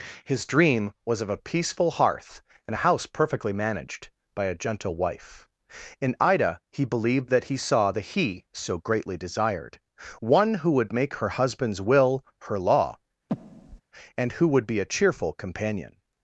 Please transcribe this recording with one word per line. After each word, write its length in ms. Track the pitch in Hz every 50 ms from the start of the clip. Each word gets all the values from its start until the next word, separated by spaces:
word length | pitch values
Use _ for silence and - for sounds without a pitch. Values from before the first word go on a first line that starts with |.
| - - - - _
His 240 | - 139 123 -
dream 480 | - 131 143 175 160 127 113 104 101 - _ _
was 160 | 113 117 104
of 80 | 113 98
a 80 | 101
peaceful 540 | - _ - - 170 170 - - - 175 165
hearth 500 | - - 139 104 73 - - - - - _ _ _ _ _
and 80 | -
a 160 | 110 - -
house 180 | 175 170 120 -
perfectly 460 | - - - 156 151 - 117 - 107
managed 560 | 98 101 107 110 107 85 69 67 - - - - _ _ _ _ _
by 120 | 101 98
a 100 | 95 90
gentle 400 | 82 - 117 110 104 - 98 85
wife. 540 | 85 90 87 - - - - - - _ _ _ _ _ _ - - - - - _
In 160 | 139 127 120 _
Ida 400 | 131 175 196 170 113 87 87 - _ _
he 140 | - - 143
believed 420 | 110 123 117 110 117 127 135 127
that 160 | - 131 123 -
he 140 | - 139
saw 340 | 127 - - 143 117 104 98
the 80 | 90 107
he 460 | 95 - - 202 170 110 90 90 _ _ _
so 240 | - - - 95
greatly 400 | 85 _ - 110 110 - - 92
desired: 600 | 82 90 87 - 110 107 113 101 82 65 58 - _ _ _ _ - - - - -
one 340 | 113 113 135 180 208 220 220
who 160 | 175 147 170
would 220 | 151 131 113 101
make 220 | 110 120 139 139 -
her 160 | - 113 98
husband's 520 | - - 127 131 - - 131 113 101 90
will 420 | 98 104 135 143 131 127 135 131 _ _ _ _
her 160 | - - 110 98
law, 400 | 90 98 131 143 85 65 - _ _ _ _ _ _ _ - - - - - - - - - - _ _ _ - - - _
and 160 | - 123 123
who 160 | - - 170 165
would 180 | 139 131 110
be 140 | 104 113 101
a 80 | 95 -
cheerful 460 | - - 202 190 - - - 82 -
companion. 640 | - - 92 85 - 104 107 107 95 71 - _ _ _ _ _ _